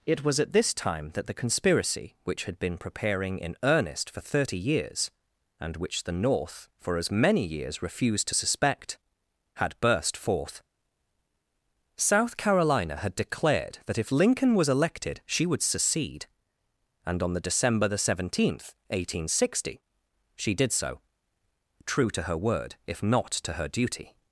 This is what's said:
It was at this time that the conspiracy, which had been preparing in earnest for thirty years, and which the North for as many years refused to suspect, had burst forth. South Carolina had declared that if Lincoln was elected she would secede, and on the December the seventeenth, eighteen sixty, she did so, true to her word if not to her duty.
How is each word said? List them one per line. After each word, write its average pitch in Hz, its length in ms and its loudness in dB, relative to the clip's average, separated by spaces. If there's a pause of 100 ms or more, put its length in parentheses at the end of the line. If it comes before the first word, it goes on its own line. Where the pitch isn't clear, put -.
It 156 180 0
was 139 160 4
at - 120 0
this 226 220 4
time 78 400 -4
that 101 140 -4
the 107 60 -6
conspiracy, - 880 0
which - 220 -4
had 90 140 -6
been 87 180 -2
preparing 95 600 -2
in 85 240 -6
earnest 127 480 0
for - 120 -10
thirty 139 360 0
years, 110 540 -2 (480)
and 80 180 -6
which - 260 -4
the - 80 -4
North 90 580 -2 (100)
for 87 180 -2
as 85 140 -2
many 143 340 4
years 78 380 -6
refused 107 460 0
to - 60 -4
suspect, - 640 -2 (600)
had - 240 -2
burst 117 340 2
forth. 78 460 -4 (1400)
South 226 400 2
Carolina 147 580 4
had 95 180 -4
declared - 720 0
that 104 120 -2
if 110 120 -2
Lincoln 233 460 4
was 156 140 4
elected 135 560 0
she - 200 0
would 156 160 0
secede, - 680 -2 (800)
and 87 160 0
on 90 120 0
the 87 80 0
December 107 480 2
the 101 80 -2
seventeenth, 92 760 -2 (160)
eighteen 87 380 -4
sixty, - 540 -2 (540)
she - 180 -2
did 123 180 2
so, 65 280 -4 (880)
true 117 240 2
to 92 120 -4
her 85 140 -2
word 85 400 -2 (100)
if - 160 -8
not 110 300 0
to - 220 -6
her 80 120 -4
duty. - 480 -4 (180)